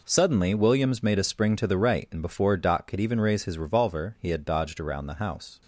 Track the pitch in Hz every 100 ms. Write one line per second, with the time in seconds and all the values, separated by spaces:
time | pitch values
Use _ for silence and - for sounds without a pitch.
0 | - - 185 117 90 104 110 135 131 117
1 | 104 101 95 - 107 107 101 95 120 92
2 | - 82 82 - 101 95 87 85 - 95
3 | 110 120 107 104 - 80 76 113 117 82
4 | 90 - 90 78 73 80 78 - 76 71
5 | 71 80 104 69 - -